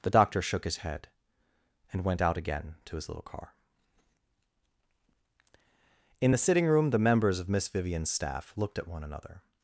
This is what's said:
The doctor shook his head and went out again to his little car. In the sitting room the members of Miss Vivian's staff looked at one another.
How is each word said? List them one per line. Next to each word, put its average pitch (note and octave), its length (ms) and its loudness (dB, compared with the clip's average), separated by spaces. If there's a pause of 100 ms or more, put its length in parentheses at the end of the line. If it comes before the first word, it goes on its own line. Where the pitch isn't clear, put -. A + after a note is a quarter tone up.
The F#2+ 60 -2
doctor G2+ 320 4
shook F2 220 -4
his - 140 -6
head - 320 -10 (800)
and F#2 140 -4
went F2+ 160 0
out E2+ 160 2
again D#2 380 -8 (100)
to - 100 -12
his D#2 120 -8
little D#2 160 -10
car. - 300 -16 (2750)
In B2+ 120 6
the B2 80 6
sitting F3 280 4
room D#3 240 4
the A#2 80 2
members G#2+ 420 4
of F2 80 -8
Miss G2 200 0
Vivian's F2 420 -4
staff C#2 460 -6
looked G#2 220 -4
at E2 100 -10
one D#2+ 160 -10
another. - 380 -14 (220)